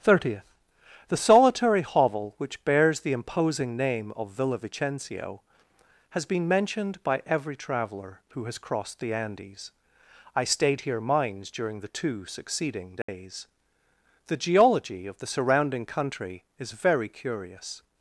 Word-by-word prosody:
Thirtieth. 140 - +3 0.5
The - - 0
solitary 230 -3 +8
hovel 105 -7 +2
which 140 -2 -8
bears 150 +1 +5
the 145 - -1
imposing 135 -1 -2
name 120 -5 -2
of 110 -3 -8
Villa 130 +4 -2
Vicencio, 140 +5 -7 0.7
has 175 -4 -3
been 175 -1 -1
mentioned 195 +1 0
by 135 -1 0
every 150 -3 -2
traveller 100 -7 -6
who 125 - -9
has 120 0 -7
crossed 105 -1 -6
the 120 -3 -4
Andes. 100 -3 -8 0.7
I - - +2
stayed 140 -2 +3
here 115 - -4
mines 115 - -1
during 110 -3 -6
the 105 - -12
two 115 - -5
succeeding 90 +1 -6
days. 95 -1 -11 0.8
The - - -2
geology 185 - +4
of 100 - -12
the - - -11
surrounding 135 -3 +1
country 95 - -6
is 130 -4 -9
very 115 - +2
curious. 100 -9 -9
130 Hz, 135 wpm, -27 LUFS, 105-155 Hz, 0.8 s, solitary